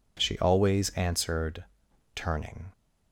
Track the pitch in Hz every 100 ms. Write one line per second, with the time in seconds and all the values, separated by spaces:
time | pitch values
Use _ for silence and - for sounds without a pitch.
0 | _ - - - 90 92 101 98 95 -
1 | 87 87 - 82 80 82 - _ _ _
2 | _ - 87 78 82 - 92 _ _ _
3 | _